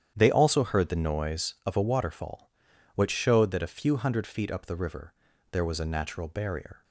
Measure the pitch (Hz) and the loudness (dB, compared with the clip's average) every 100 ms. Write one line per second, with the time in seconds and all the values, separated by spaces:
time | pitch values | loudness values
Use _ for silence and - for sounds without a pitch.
0 | _ - 113 - 151 143 120 101 87 85 | _ 4 6 6 4 4 2 2 2 0
1 | 80 76 78 80 - - - 101 107 131 | 0 -2 -2 -4 -8 -6 -2 -2 0 -2
2 | 85 - - - _ _ _ _ _ - | -4 -8 -12 -12 _ _ _ _ _ -2
3 | 101 - - 113 107 92 82 - 147 139 | 0 0 4 6 4 0 -6 -4 -2 0
4 | 135 113 - - 101 90 - 85 87 - | 0 -2 -4 -6 -4 -6 -8 -6 -6 -8
5 | - _ _ _ _ 90 85 80 80 80 | -16 _ _ _ _ -2 -2 -2 -2 -2
6 | 78 - 82 101 104 80 - - _ | -4 -8 -8 -6 -4 -6 -10 -20 _